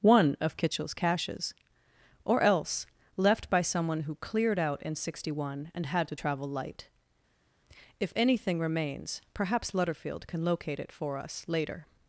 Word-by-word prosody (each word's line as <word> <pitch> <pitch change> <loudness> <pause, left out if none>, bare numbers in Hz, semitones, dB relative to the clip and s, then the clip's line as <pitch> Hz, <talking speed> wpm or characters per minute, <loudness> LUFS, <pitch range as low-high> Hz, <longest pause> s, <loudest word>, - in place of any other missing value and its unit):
"One 210 -10 +9
of 160 0 0
Kitchell's 155 -2 -1
caches? 175 -2 0 0.7
Or - - +4
else - - +4 0.3
left 200 +3 +4
by 180 -2 +6
someone 165 -2 0
who 155 0 -5
cleared 220 +4 +1
out 150 -4 0
in 155 - -4
sixty 150 -1 -4
one 140 +2 -6
and 175 -1 -3
had 165 +1 0
to 150 - -7
travel 145 -1 -2
light. 135 -2 -7 1.1
If - - 0
anything 225 -7 +4
remains, 160 -3 -2
perhaps 210 +4 0
Lutterfield 180 -5 -2
can 165 -1 -4
locate 165 -4 -1
it - - -10
for 145 -3 -4
us 135 - -8
later. 160 -2 -2
165 Hz, 155 wpm, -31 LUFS, 150-180 Hz, 1.1 s, One